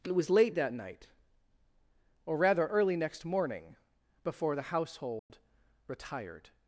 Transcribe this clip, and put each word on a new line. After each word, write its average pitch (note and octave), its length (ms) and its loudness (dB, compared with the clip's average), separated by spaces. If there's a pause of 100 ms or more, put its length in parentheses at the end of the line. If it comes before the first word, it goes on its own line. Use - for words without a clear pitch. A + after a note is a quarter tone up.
It F3+ 120 -4
was F3 140 2
late G#3+ 260 6
that C#3 180 0
night G#2 360 -12 (1160)
or D#3+ 120 -2
rather F#3 300 4
early G#3 280 2
next D#3 300 -4
morning C3 500 -4 (480)
before D#3+ 320 -2
the C#3 80 -4
household C#3+ 760 -6 (480)
retired. G2+ 640 -10 (160)